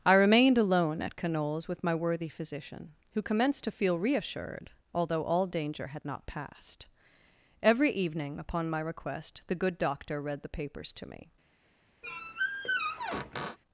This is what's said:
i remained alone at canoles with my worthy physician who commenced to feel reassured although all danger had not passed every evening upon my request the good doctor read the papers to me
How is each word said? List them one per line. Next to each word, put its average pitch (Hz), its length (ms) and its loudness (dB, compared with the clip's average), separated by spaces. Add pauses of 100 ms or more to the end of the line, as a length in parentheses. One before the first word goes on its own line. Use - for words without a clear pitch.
i 185 100 8
remained 226 440 8
alone 180 460 4
at - 120 -6
canoles 156 520 -2
with 175 160 -6
my 170 100 2
worthy 165 340 -2
physician - 680 -10 (200)
who 214 80 0
commenced 233 440 2
to 214 60 -2
feel 180 280 0
reassured - 720 -4 (240)
although 165 280 0
all 180 220 2
danger 151 420 -4
had 143 160 -12
not 143 220 -8
passed - 640 -12 (760)
every 247 300 6
evening 160 480 -4
upon 165 280 -4
my 160 120 -2
request 156 680 -8
the - 80 -4
good 180 240 -2
doctor 147 420 -4
read 143 220 -6
the - 80 -12
papers - 440 -8
to - 120 -12
me - 260 -16 (2500)